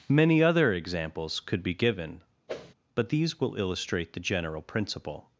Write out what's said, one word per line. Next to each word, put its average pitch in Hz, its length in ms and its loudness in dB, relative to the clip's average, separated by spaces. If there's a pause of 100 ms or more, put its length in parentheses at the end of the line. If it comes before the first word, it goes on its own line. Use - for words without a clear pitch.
Many 156 340 6
other 165 300 4
examples 82 640 -4
could 92 240 -4
be 92 100 -2
given, 90 500 -2 (720)
but 117 160 -2
these 160 320 -2
will 117 140 -2
illustrate 92 580 -4
the 90 80 -10
general 82 400 -4
principle. - 680 -8 (120)